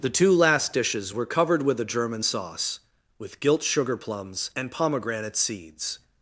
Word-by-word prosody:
The 130 - -1
two 185 +9 +5
last 160 -5 +5
dishes 100 -1 -1
were 120 +2 -4
covered 165 +3 +2
with 135 -3 +1
a 120 - -2
German 115 0 -3
sauce, 95 -8 -1 0.4
with - - -14
gilt 145 +2 +3
sugar 130 -4 +1
plums, 100 -4 -7
and 130 -1 -5
pomegranate 115 -8 -3
seeds... 85 -9 -2
120 Hz, 165 wpm, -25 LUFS, 105-145 Hz, 0.4 s, two